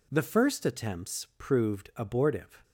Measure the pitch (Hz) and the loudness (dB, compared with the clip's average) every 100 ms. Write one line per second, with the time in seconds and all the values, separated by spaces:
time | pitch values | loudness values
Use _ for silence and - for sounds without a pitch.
0 | _ 139 - 214 277 - - - 113 87 | _ -2 2 4 4 2 -4 -2 -6 -6
1 | 92 - - _ - 131 110 101 - - | -8 -10 -12 _ 0 2 2 -2 -8 -10
2 | 110 120 147 107 - - _ | -4 2 2 0 -10 -20 _